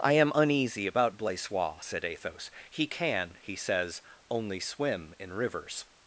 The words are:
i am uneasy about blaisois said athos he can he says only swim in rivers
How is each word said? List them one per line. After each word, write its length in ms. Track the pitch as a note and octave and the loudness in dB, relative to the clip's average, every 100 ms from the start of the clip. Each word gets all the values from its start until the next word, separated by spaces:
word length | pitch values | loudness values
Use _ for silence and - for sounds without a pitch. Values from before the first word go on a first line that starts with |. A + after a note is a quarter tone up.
i 100 | C#3 | 6
am 180 | D3+ D3 | 6 6
uneasy 520 | D3 D3+ C#3+ B2 G#2+ G2 | 6 6 4 2 0 0
about 320 | A#2+ A#2+ G2+ | 2 2 2
blaisois 640 | G#2+ F#2 - F#2+ E2 D#2 | -4 -2 -2 0 0 -4
said 240 | - F#2 | -6 -4
athos 480 | E2+ E2 F2+ - - - - | -4 -6 -8 -8 -14 -14 -12
he 160 | - D3+ | -4 -4
can 500 | - E3+ G#2 F2 - | 0 0 0 -2 -8
he 140 | - F#2+ | -12 -6
says 440 | - F#2 F2 - - - _ | 0 0 0 -6 -16 -20 _
only 300 | A#2 G#2+ F#2 | -4 -2 -6
swim 560 | - - C#3+ F#2+ D#2+ F2 | -8 -2 -2 -2 -6 -14
in 140 | F#2 | -10
rivers 540 | F#2+ A#2+ E2+ - - - _ | -4 -2 -4 -8 -12 -14 _